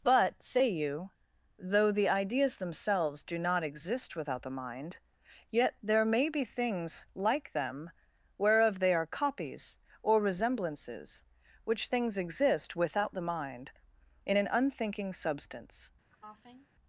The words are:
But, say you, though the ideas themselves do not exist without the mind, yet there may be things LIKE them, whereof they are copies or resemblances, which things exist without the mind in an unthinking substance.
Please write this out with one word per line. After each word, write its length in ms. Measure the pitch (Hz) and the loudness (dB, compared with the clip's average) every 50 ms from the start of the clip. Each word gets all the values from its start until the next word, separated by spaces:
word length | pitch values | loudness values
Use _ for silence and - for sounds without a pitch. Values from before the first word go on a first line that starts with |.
| - | 6
But, 380 | 254 262 247 196 170 - _ | 6 6 6 6 4 0 _
say 280 | - - - 254 269 240 | -4 0 2 4 4 4
you, 420 | 185 156 151 143 139 156 185 196 _ _ _ _ _ _ _ _ _ - | 2 0 -2 -2 -2 -4 -8 -10 _ _ _ _ _ _ _ _ _ -14
though 320 | 180 185 196 208 214 208 | -4 0 2 4 4 4
the 180 | 202 208 202 151 | 4 2 2 2
ideas 480 | 196 196 202 190 233 269 277 262 - | 2 2 0 -2 0 2 2 2 0
themselves 640 | - 185 175 165 - - 214 202 185 165 147 143 147 | -4 -6 -4 -2 -2 0 2 2 2 0 0 -2 -6
do 160 | - - 175 | -8 -6 -4
not 260 | 170 170 180 180 175 165 | -2 0 0 0 0 -2
exist 520 | 147 143 151 - 170 233 262 - - - | -4 -4 -4 -4 -2 -2 -2 -4 -4 -4
without 260 | 170 147 147 131 127 | -6 -4 -4 -4 -4
the 80 | - 131 | -4 -8
mind, 480 | 131 135 127 123 120 131 147 170 - - _ _ _ _ _ - - - _ _ | -8 -6 -8 -8 -8 -8 -10 -12 -12 -14 _ _ _ _ _ -20 -20 -20 _ _
yet 240 | - 226 240 - - _ - | 0 0 0 0 -2 _ -2
there 200 | 202 214 220 220 | 2 2 2 4
may 220 | 220 220 233 285 | 4 2 2 0
be 160 | 320 294 294 254 | 0 -2 -4 -4
things 640 | - - - 240 240 208 175 165 160 - - - _ _ | -4 -4 -4 -2 -2 -2 -2 -2 -2 -4 -4 -6 _ _
LIKE 380 | 180 196 214 254 302 _ - | -2 -2 0 0 -2 _ -6
them, 400 | _ 151 135 123 123 139 160 175 _ _ _ _ _ _ _ _ _ | _ -4 -4 -4 -6 -10 -12 -14 _ _ _ _ _ _ _ _ _
whereof 440 | - 196 208 220 220 226 220 196 185 | 0 2 4 6 6 4 4 2 2
they 160 | 185 185 180 | 2 2 4
are 100 | 165 165 | 2 0
copies 720 | - - - 294 285 269 - 165 135 127 - - - - _ _ _ - _ | -2 -2 -2 -2 -2 -2 -4 -8 -8 -6 -4 -6 -6 -6 _ _ _ -20 _
or 180 | - 208 220 220 | 2 4 4 4
resemblances, 1040 | 208 202 180 170 214 247 262 220 185 160 147 139 - - 117 90 73 - - - - _ _ _ _ _ - _ _ | 4 2 2 2 2 0 0 -2 -2 -4 -2 -4 -6 -6 -8 -8 -4 -4 -4 -4 -4 _ _ _ _ _ -20 _ _
which 220 | - 226 - - | -2 -2 -2 -2
things 300 | - 254 247 240 233 196 | -2 0 0 0 0 0
exist 580 | 196 180 170 - - - - 196 151 - - - | -2 -2 -2 2 4 4 4 4 2 0 -4 0
without 380 | 170 175 160 - 202 208 208 - | 0 0 2 2 0 -2 0 -4
the 80 | 190 | -4
mind 500 | 170 170 170 165 143 135 127 123 131 - - - _ _ _ _ - _ _ _ _ | -4 -2 -2 -4 -4 -6 -8 -10 -14 -16 -16 -20 _ _ _ _ -20 _ _ _ _
in 120 | - 202 | 2 2
an 100 | 202 202 - | 2 2 2
unthinking 640 | - 233 262 277 - - 233 214 202 - 202 190 175 | 2 2 2 2 0 -2 -4 -4 -4 -4 -6 -4 -2
substance. 760 | - - 165 143 143 - - - 120 113 - - - - - _ _ _ _ _ _ 214 214 214 - _ 240 247 262 277 _ _ _ _ | -2 0 -2 0 -2 -4 -6 -6 -12 -8 -4 -4 -4 -4 -4 _ _ _ _ _ _ -18 -18 -18 -20 _ -20 -20 -20 -20 _ _ _ _